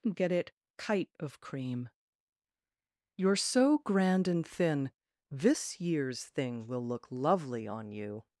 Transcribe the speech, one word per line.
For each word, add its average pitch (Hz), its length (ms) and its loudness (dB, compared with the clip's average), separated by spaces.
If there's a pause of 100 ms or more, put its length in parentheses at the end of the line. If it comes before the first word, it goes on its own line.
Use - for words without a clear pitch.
(140)
Get 180 160 0
it 175 200 0 (260)
kite - 420 -2
of 151 220 -10
cream. 127 480 -8 (1300)
You're 190 180 4
so 262 440 4
grand 190 480 2
and 170 180 0
thin, 147 460 0 (380)
this 165 500 0
year's 147 460 -2
thing 120 400 -4
will 123 200 -4
look 120 260 -6
lovely 127 560 0
on 107 240 -8
you." 104 340 -8 (160)